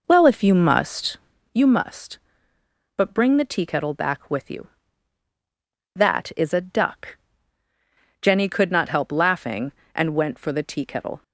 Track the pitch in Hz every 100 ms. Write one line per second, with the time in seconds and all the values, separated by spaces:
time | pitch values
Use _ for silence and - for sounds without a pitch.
0 | - 349 320 - 196 185 170 123 - -
1 | - - _ _ _ 233 277 220 - -
2 | - - _ _ _ _ _ _ _ -
3 | 190 - 247 285 285 - 170 147 147 147
4 | 147 143 _ 139 _ - - _ _ _
5 | _ _ _ _ _ _ _ _ _ 180
6 | 202 - - - 160 180 185 - 180 -
7 | - - _ _ _ _ _ _ _ _
8 | _ _ 196 190 196 - 185 175 147 156
9 | 131 147 180 185 123 104 135 _ _ -
10 | 165 151 151 - - 143 151 - 135 -
11 | - - _